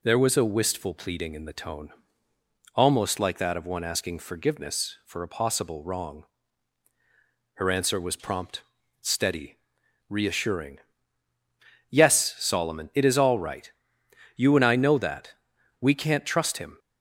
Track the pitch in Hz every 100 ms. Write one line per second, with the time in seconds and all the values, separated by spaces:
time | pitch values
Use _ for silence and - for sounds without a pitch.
0 | 117 117 131 139 113 104 107 - 98 87
1 | - 87 82 78 78 - - 73 76 -
2 | _ _ _ _ _ _ _ - 135 131
3 | 101 - 98 87 90 87 87 90 85 85
4 | - - - 87 143 147 73 - - -
5 | _ 85 85 - 113 - 82 78 80 92
6 | 80 76 - _ _ _ _ _ _ _
7 | _ _ _ _ _ - 92 92 90 101
8 | 90 - - 92 92 - _ _ _ _
9 | - - 98 82 71 _ _ _ _ _
10 | _ 104 101 - 113 92 71 67 _ _
11 | _ _ _ _ _ _ - _ _ 131
12 | 156 - - - - 92 82 78 78 143
13 | 135 131 135 117 80 67 - _ _ _
14 | _ _ - - 131 143 123 120 139 147
15 | 90 71 - _ _ _ _ _ 131 143
16 | 151 143 - 170 156 - - - _ _